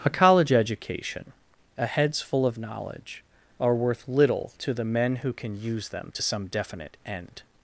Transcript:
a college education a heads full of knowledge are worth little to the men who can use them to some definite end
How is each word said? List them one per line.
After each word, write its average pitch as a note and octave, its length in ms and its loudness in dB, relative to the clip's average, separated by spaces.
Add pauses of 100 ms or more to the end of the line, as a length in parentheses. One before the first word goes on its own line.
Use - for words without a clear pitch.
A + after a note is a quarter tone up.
a D3 60 2
college F#3 420 6
education A2 800 0 (440)
a B2+ 80 0
heads D3 360 0
full C3 260 0
of A2+ 100 -2
knowledge G#2+ 680 -10 (360)
are B2 160 4
worth A#2+ 320 -2
little B2+ 520 4
to C3+ 140 -4
the A#2 120 -2
men A#2+ 320 0
who B2 160 -4
can G#2+ 240 -8
use A2 320 -4
them F2+ 240 -10
to - 100 -8
some G2 280 -4
definite F#2+ 480 -6 (100)
end F2+ 380 -12 (180)